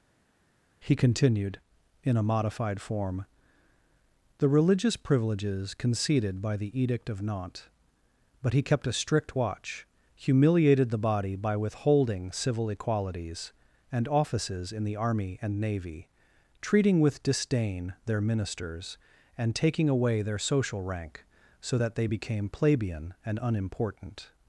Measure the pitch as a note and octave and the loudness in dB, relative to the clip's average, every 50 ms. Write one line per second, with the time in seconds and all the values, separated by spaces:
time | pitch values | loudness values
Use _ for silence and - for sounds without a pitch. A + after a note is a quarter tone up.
0 | _ _ _ _ _ _ _ _ _ _ _ _ _ _ _ _ - - C#3+ - | _ _ _ _ _ _ _ _ _ _ _ _ _ _ _ _ 0 0 2 4
1 | - B2 A2+ - C#3+ C3 A2+ G#2 G2 G2 F#2+ - _ _ _ _ _ _ _ _ | 4 4 4 4 4 4 4 2 -2 -4 -6 -10 _ _ _ _ _ _ _ _
2 | _ C3+ A#2+ A2+ G#2 G#2+ A2 A2 G#2+ G#2+ - - A#2 G#2+ G2+ G2+ - - A2+ G#2 | _ 0 2 2 2 2 2 2 0 -2 -2 -2 -4 -4 -4 -6 -6 -6 -4 -4
3 | G2+ F#2+ F2+ F#2+ G2 _ _ _ _ _ _ _ _ _ _ _ _ _ _ _ | -4 -4 -4 -6 -8 _ _ _ _ _ _ _ _ _ _ _ _ _ _ _
4 | _ _ _ _ _ _ _ - D#3 C#3 C#3 D3+ D#3+ F3 G3+ F#3+ - A#3 - - | _ _ _ _ _ _ _ 0 2 4 6 6 6 6 4 4 2 0 0 -2
5 | _ - D3 B2 A2 A2 G#2+ G2 G#2+ G2+ G2 F#2+ F#2+ F#2 - - - A#2+ A#2 - | _ 2 2 2 2 0 -2 -2 -2 -4 -4 -4 -6 -8 -8 -2 0 0 0 0
6 | - - D#3 C3 G#2 G2 F#2 F#2 G2 G#2+ G#2+ G2 G#2+ G2+ F#2+ C3 B2+ A#2+ B2 A2+ | 0 2 2 2 2 0 -4 -4 -4 -4 -4 -4 -4 -4 -2 -2 0 0 -2 -4
7 | _ - A2 F#2+ G2+ A2 G#2+ F#2+ F2+ F2+ _ - - _ _ _ _ _ _ _ | _ -8 -6 -6 -4 -4 -4 -6 -8 -10 _ -18 -20 _ _ _ _ _ _ _
8 | _ _ _ _ _ _ _ _ - B2 A#2 C#3+ C3 - D3+ C3+ - B2+ A2+ - | _ _ _ _ _ _ _ _ -2 0 0 0 2 2 0 0 0 -4 -4 -4
9 | - - D#3 D3+ - - - C3 A#2+ G2+ F#2+ - - - - - - _ _ _ | -2 0 0 0 0 -2 -4 -2 -2 -2 -4 -8 -12 -14 -14 -14 -16 _ _ _
10 | _ _ _ _ - - C3+ C3 C#3 D#3+ E3+ F3 D#3+ C#3+ C#3 C3 C3 A#2 A#2+ A2 | _ _ _ _ 0 4 6 6 6 6 6 6 6 6 6 6 4 0 0 0
11 | G#2 A2+ G#2+ G#2 G2 G2 G2 F#2+ G#2 G#2+ G#2 G#2 G#2+ G#2+ - - - D3 D3 C#3+ | 0 0 0 0 -2 -4 -6 -4 -2 -2 -2 -2 -2 -4 -6 -2 2 4 4 4
12 | C3+ A#2 G#2 F2+ F2+ F#2 - - - C3+ A#2 A2+ A2+ A2 G#2 - - A#2+ A2 G#2 | 4 2 -2 -4 -6 -8 -8 -4 -2 -2 -2 -2 -2 -4 -4 -4 -2 -2 -2 -2
13 | G2 F#2+ F2+ F2+ E2+ E2 E2 - - - _ _ _ _ _ _ _ _ B2+ A#2+ | -2 -4 -6 -8 -8 -10 -10 -12 -14 -16 _ _ _ _ _ _ _ _ -2 -2
14 | A#2 C3 D3 D3 D3+ - - G#2+ - - G2 F2+ F2+ F2+ A2 G#2+ G#2+ G#2 G#2 G#2 | -2 2 2 0 0 0 -2 -4 -4 -4 -6 -6 -6 -8 -6 -4 -4 -4 -4 -2
15 | A2+ A#2 A2+ G#2+ G2 F#2 F#2 - - G#2 G2+ G2+ A2 G#2+ G#2 G2 F2 F2 D#2 D#2 | -2 0 0 0 -2 -4 -8 -6 -6 -4 -2 -2 -2 -2 -2 -4 -6 -8 -12 -12
16 | - _ _ _ _ _ _ _ _ _ _ _ - - - G#3 G3 G#3 F#3 E3 | -16 _ _ _ _ _ _ _ _ _ _ _ -2 2 4 6 6 6 6 6
17 | D3+ D3 - - - C#3 C3+ - - _ C3+ A#2+ A2+ G#2 F#2+ F2+ F2+ F#2 F#2 _ | 6 4 2 2 -2 -2 -2 -2 -2 _ 0 0 0 -2 -4 -4 -6 -8 -10 _
18 | _ A2+ A2 G#2+ G#2 A2 A#2 A2 G2+ - - - F2 E2 E2 E2 - - - _ | _ -2 0 0 2 0 0 0 -2 -4 -6 -8 -8 -8 -8 -10 -12 -14 -16 _
19 | _ _ _ _ _ _ _ - A#2+ A#2 A2 - - D#3+ D3+ - D#3+ D3 C3+ B2 | _ _ _ _ _ _ _ -2 -2 -2 0 2 0 0 2 2 2 2 2 2
20 | B2 A#2+ A#2 G#2+ G2+ G#2+ G#2 G2+ - - D3 C#3 B2 - - G2+ F#2 F#2+ F#2 F2 | 2 2 2 0 0 -2 -4 -4 -2 0 0 0 0 0 -4 -6 -6 -4 -6 -6
21 | E2 E2 _ - _ _ _ _ _ _ _ _ - - C3+ A#2+ A#2 A2+ - - | -8 -10 _ -20 _ _ _ _ _ _ _ _ -6 -4 -2 0 0 -2 -2 -2
22 | A#2 A2 A2+ G2+ - - A#2 G#2 G2+ G2 - - D#3 D3+ D3 B2 A2 F#2 E2+ D2+ | -2 -2 -2 -4 -4 -6 -4 -4 -4 -6 -4 0 2 2 2 2 0 -4 -6 -8
23 | D#2 F2 - _ _ A2+ G#2 A2 B2+ A#2+ A2+ G#2 F#2+ F2+ - - A#2+ G2+ - _ | -10 -12 -14 _ _ -6 -6 -4 -2 -2 0 0 -2 -4 -4 -4 -4 -4 -4 _
24 | - F2 - - - - _ _ _ | -16 -16 -16 -16 -20 -20 _ _ _